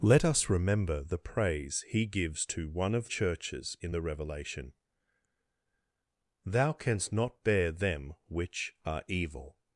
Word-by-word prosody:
Let 125 Hz, +10 st, +9 dB
us 155 Hz, -6 st, +5 dB
remember 95 Hz, -5 st, +2 dB
the 85 Hz, +4 st, -4 dB
praise 70 Hz, -2 st, -1 dB
He 110 Hz, 0 st, +1 dB
gives 90 Hz, -7 st, -1 dB
to 80 Hz, -2 st, -3 dB
one 95 Hz, +7 st, 0 dB
of 120 Hz, -1 st, -1 dB
Churches 90 Hz, -8 st, -2 dB
in 85 Hz, -1 st, -5 dB
the 85 Hz, -, -1 dB
Revelation:" 75 Hz, -2 st, -6 dB, 1.7 s
Thou 130 Hz, +10 st, +4 dB
canst 115 Hz, -, 0 dB
not 120 Hz, +3 st, -1 dB
bear 95 Hz, -6 st, +5 dB
them 80 Hz, -4 st, -2 dB
which 85 Hz, +2 st, -4 dB
are 80 Hz, 0 st, -4 dB
evil. 85 Hz, -6 st, -4 dB
90 Hz, 135 wpm, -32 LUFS, 80-110 Hz, 1.7 s, Let